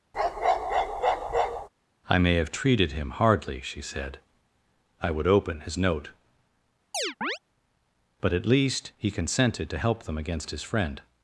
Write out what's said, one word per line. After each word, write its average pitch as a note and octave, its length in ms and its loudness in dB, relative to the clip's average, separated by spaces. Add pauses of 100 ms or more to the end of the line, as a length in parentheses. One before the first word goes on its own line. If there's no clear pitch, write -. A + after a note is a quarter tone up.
(2000)
"I F2+ 100 4
may F2 160 4
have E2 160 0
treated G2+ 420 2
him C#2+ 180 -6
hardly," E2 500 2
she - 200 -12
said, C#2 380 -10 (840)
"I E2+ 100 0
would D2+ 160 0
open F2+ 340 4
his - 160 -8
note; F2 340 0 (2000)
but F2+ 120 2
at F2+ 120 0
least C3 520 0
he G2+ 140 -2
consented F2+ 600 0
to D#2+ 80 -4
help A2+ 260 0
them D#2 160 -6
against D#2+ 320 -6
his D#2 120 -8
friend." E2 380 -2 (220)